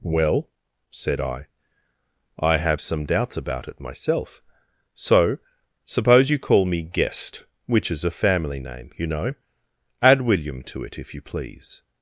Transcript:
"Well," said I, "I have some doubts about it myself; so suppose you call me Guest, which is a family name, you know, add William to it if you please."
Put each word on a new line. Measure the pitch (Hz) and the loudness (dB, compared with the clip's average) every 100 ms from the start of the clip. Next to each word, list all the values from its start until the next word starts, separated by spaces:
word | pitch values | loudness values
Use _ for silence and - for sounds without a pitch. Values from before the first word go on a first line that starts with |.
"Well," | 82 80 78 113 - _ _ _ _ | 0 2 2 2 -2 _ _ _ _
said | - - 69 | -8 -4 -2
I, | 67 65 71 _ _ _ _ _ _ _ _ - | -4 -6 -12 _ _ _ _ _ _ _ _ -2
"I | 80 80 | 0 2
have | 80 78 | 0 -2
some | - 78 76 | -2 -4 -2
doubts | 87 123 - | -2 -2 -6
about | 69 64 - | -6 -8 -8
it | - | -12
myself; | 67 - - 165 - - _ _ _ _ _ | -12 -6 -2 -2 -4 -16 _ _ _ _ _
so | - - 104 85 131 _ _ _ _ | -12 4 4 4 0 _ _ _ _
suppose | - - 117 123 135 | -4 0 6 6 6
you | 147 | -2
call | - 110 92 | 4 4 4
me | 87 | -2
Guest, | 82 - - - - - - _ - | -2 -2 -2 -2 -8 -12 -20 _ 0
which | 117 - | 0 0
is | 78 | -2
a | 87 | -2
family | - 104 90 76 69 | 0 0 2 -2 -6
name, | 65 62 60 - | -8 -12 -14 -6
you | 82 | -4
know, | 76 104 139 _ _ _ _ _ _ | -2 -4 -8 _ _ _ _ _ _
add | 127 135 | 4 6
William | 123 92 73 65 | 4 2 0 -8
to | - - | -10 -8
it | 58 - | -8 -10
if | - | -12
you | 71 | -14
please." | - 80 62 50 - - _ _ | -8 -8 -8 -12 -18 -20 _ _